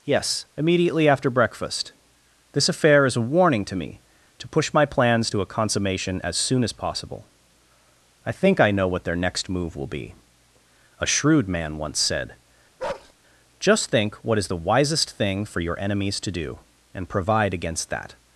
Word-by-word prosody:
"Yes, - - 0
immediately 165 0 +3
after 140 0 +4
breakfast. 120 -4 -1 0.6
This 145 +4 +4
affair 150 -5 +6
is 130 - +1
a 120 - 0
warning 140 - +3
to 95 - -8
me, 80 -8 -8 0.4
to - - -12
push 155 +4 -1
my 155 - +6
plans 115 -4 +2
to 105 - -2
a 95 - -4
consummation 100 -4 -2
as 85 -1 -4
soon 130 -1 +2
as 110 - -1
possible. - - -8 1.0
I - - -3
think 190 -2 +2
I 105 - +7
know 95 -2 +1
what 90 -1 -4
their 85 -2 -2
next 90 +3 -2
move 90 -3 -5
will 70 -1 -8
be - - -10 0.9
a - - -2
shrewd 150 -6 +4
man 80 -4 -5
once 75 0 -4
said, - - 0 1.3
just - - +3
think 105 0 +1
what 110 -1 +1
is 100 - -2
the 95 - -4
wisest 140 - +2
thing 100 -3 -2
for 105 - -6
your 85 0 -4
enemies 100 0 -3
to 105 - -6
do, 85 -3 -8 0.3
and - - -10
provide 110 -3 +1
against 85 -3 -5
that." - - -8
105 Hz, 175 wpm, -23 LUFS, 90-140 Hz, 1.3 s, I